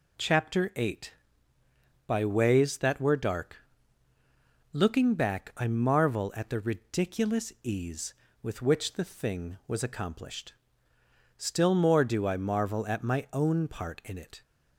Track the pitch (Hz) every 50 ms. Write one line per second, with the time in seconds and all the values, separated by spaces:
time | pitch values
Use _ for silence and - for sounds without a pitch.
0 | _ _ _ - - - 165 156 156 - - 185 180 196 _ - 120 104 - _
1 | - - - _ _ _ _ _ _ _ _ _ _ _ _ _ _ _ _ _
2 | _ - 120 104 107 104 101 110 113 120 123 135 139 139 - - - 131 143 -
3 | 131 143 147 139 127 104 90 87 82 _ - - _ _ _ _ _ _ _ _
4 | _ _ _ _ _ _ _ _ _ _ _ _ _ _ - 147 180 220 226 262
5 | 254 247 226 165 135 101 95 92 _ - _ - 120 117 117 117 120 127 135 151
6 | 160 151 120 110 98 101 - 110 110 - 123 113 98 117 110 101 _ _ - -
7 | 180 175 - - 226 214 226 226 220 - - _ - 123 104 95 87 85 80 80
8 | - - - _ _ _ _ _ - 117 - - 127 131 156 156 - - _ -
9 | 175 - - - - 113 95 87 85 85 92 - _ - 117 110 - 123 - -
10 | 98 87 80 - - - - - - - _ _ _ _ _ _ _ _ _ _
11 | _ _ _ _ _ _ _ _ - - - - 170 180 185 180 170 165 160 156
12 | 139 113 113 107 101 98 95 92 95 98 101 104 104 98 107 110 104 104 110 113
13 | - 117 127 139 - _ - 139 151 160 160 165 160 147 - - 92 85 82 -
14 | - - 98 90 78 _ - - _ _ _ _ _ _ _